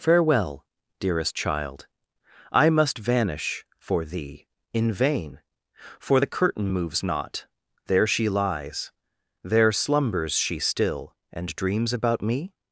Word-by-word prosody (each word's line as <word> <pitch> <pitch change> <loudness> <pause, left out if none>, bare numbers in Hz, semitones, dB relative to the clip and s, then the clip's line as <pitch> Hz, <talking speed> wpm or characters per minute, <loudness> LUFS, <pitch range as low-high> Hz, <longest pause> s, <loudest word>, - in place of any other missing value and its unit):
Farewell, 155 - +3 0.3
dearest 85 -4 -1
child, 70 -2 -3 0.7
I 160 - +6
must 155 -4 +3
vanish 110 - -1
for 85 - -2
thee, 75 -3 -9 0.3
In 115 0 +1
vain! 100 - -1 0.6
for 135 -1 +4
the 140 +1 +2
curtain 105 - +1
moves 90 -4 -1
not - - -4 0.4
there 95 +2 +4
she 110 0 +2
lies, 95 -8 -2 0.5
There 110 0 +5
slumbers 110 - +1
she - - +1
still - - -1 0.2
and 85 +1 -6
dreams 100 +8 -1
about 115 -1 0
me? 135 - -3
105 Hz, 125 wpm, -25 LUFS, 85-125 Hz, 0.7 s, I